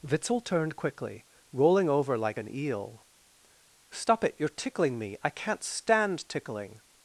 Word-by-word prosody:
Witzel 155 - 0
turned 160 -8 -1
quickly, - - -6 0.3
rolling 185 0 +6
over 140 -2 +2
like 110 -1 -2
an 110 - -7
eel. 115 -5 -6 0.9
"Stop 230 -1 +2
it! - - +1
You're 155 - 0
tickling 170 - -1
me. 105 -2 -7
I - - +2
can't 215 - -4
stand 210 -7 +2
tickling!" 105 0 -8
150 Hz, 145 wpm, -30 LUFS, -, 0.9 s, rolling